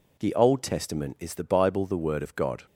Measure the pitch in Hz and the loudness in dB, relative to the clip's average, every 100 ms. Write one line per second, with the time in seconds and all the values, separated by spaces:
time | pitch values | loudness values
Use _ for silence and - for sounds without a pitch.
0 | _ _ 104 - 123 131 - 82 - 78 | _ _ -2 4 4 4 -2 -4 -4 -6
1 | 71 - 85 - 85 95 95 95 95 92 | -6 -8 -12 -10 0 4 4 0 -2 -2
2 | 80 76 71 - 69 58 - | 0 -2 -6 -4 -4 -4 -12